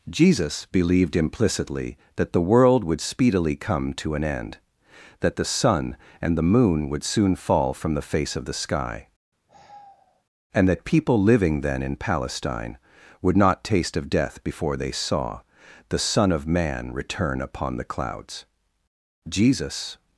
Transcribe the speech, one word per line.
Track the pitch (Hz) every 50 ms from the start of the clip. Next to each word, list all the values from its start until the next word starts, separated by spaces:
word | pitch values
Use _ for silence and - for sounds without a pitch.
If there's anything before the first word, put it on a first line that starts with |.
| _ -
Jesus | 82 - 160 190 170 - 82 76 - - - _
believed | - 95 85 85 92 92 90 78 76
implicitly | 90 80 76 - - 113 95 - - 73 - 71 67 64 60 60 _ _ _ _
that | - 87 - -
the | 90
world | 87 90 113 123 131 123 127 127 -
would | 80 80 76
speedily | - - - - 131 123 95 92 85 78 73
come | - - - 95 71 67 67 71
to | - - 78 76
an | 73 76
end, | 76 71 62 57 53 - _ _ _ _ _ _ _ - - - - _ _
that | - 85 -
the | - 82
sun | - - - - 127 101 76 65 62 62 _ - - - _
and | - 82 85
the | 80 80
moon | 85 104 123 127 98 82 76 76 67
would | 73 76 -
soon | - - 117 104 95 90
fall | - - - 95 80 67 65 69
from | - - 85 76
the | 71
face | 67 - - 80 71 - -
of | - 62
the | 69 69
sky, | - - - - 76 64 60 57 55 - _ _ _ _ _ _ _ _ _ _ - - _ - - - - _ _ _ _ _ _ _ _ _ _ _ _ -
and | 110 98
that | 95 87 - _
people | - - 165 - - 123 104
living | 95 104 120 113 95 80 78 71
then | 69 71 67 65
in | 67 67 67
Palestine | - - - 90 73 64 64 - - - 71 62 57 58 57 55 - _ _ _ _ - - - _
would | - 90 85
not | 98 101 95 90 _ -
taste | - 107 90 82 - -
of | 85 71 69
death | - 85 71 - - - _
before | 76 - - 85 76 69
they | 65 67 67
saw | - - - - - 78 64 57 52 - _ _ _ _ - - - - _ _
"the | - 80
Son | - - - 123 107 95
of | 85 76 71
Man | 78 85 87 85 76 65 60 62 64
return | 60 67 71 - - - 92 73 65 65
upon | 65 - - - 76 65 62
the | 58 64
clouds." | _ - - 67 55 - - - - - - - _ _ _ _ _ _ _ _ _ _ _ _ _ _ _ _ 82
Jesus | 80 92 107 131 135 110 76 67 - - - - - _ _ _ _